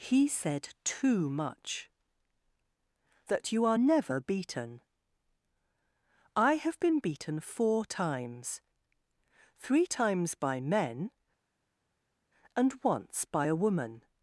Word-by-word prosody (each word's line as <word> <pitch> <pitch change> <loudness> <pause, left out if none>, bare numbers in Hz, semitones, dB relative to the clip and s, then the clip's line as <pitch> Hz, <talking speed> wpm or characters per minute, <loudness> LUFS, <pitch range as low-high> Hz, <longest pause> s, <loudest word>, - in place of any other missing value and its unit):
"He 270 +2 +5
said 150 - -3
too 225 - +2
much." 140 -2 -5 1.4
"That - - -1
you 225 +1 +3
are 225 0 +4
never 255 - +4
beaten." 125 -10 -5 1.6
"I 285 +2 +6
have 315 +1 -2
been 330 -4 +3
beaten 155 - -4
four 220 +5 +1
times, 125 -11 -4 0.9
three 315 +7 +3
times 195 - 0
by 135 -3 -1
men, 170 - -1 1.5
and 260 +2 +2
once 260 - 0
by 150 -3 0
a 160 +1 +2
woman." 160 - -1
185 Hz, 100 wpm, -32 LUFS, -, 1.6 s, I